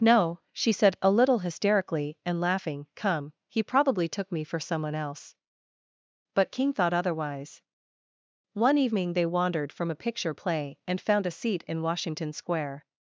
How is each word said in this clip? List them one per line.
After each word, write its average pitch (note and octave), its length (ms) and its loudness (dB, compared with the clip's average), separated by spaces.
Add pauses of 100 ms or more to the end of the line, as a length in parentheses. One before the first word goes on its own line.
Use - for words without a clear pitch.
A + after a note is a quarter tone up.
"No," G3+ 360 4 (120)
she - 200 0
said G3 320 4
a G3 80 6
little A#3+ 280 4
hysterically, F3 840 0
and F3 160 0
laughing, E3+ 540 -2
"come, D#3 380 -2 (140)
he - 140 -2
probably A#3+ 460 2
took - 240 -6
me D#3+ 120 -2
for D#3+ 160 -4
someone D#3 360 -2
else." D3 400 -8 (1000)
But F#3+ 180 0
King C4+ 220 0
thought F3 200 2
otherwise. D#3 680 -4 (920)
One C4+ 260 4
evening G#3 340 0
they E3+ 140 2
wandered E3+ 440 0
from E3+ 200 -4
a D3+ 120 -8
picture G#3 300 -4
play D3+ 560 -4
and F#3 140 -4
found G#3 240 0
a F3 60 -2
seat G#3+ 360 -4
in E3 140 -4
Washington D#3+ 500 -4
Square. D3 540 -6 (180)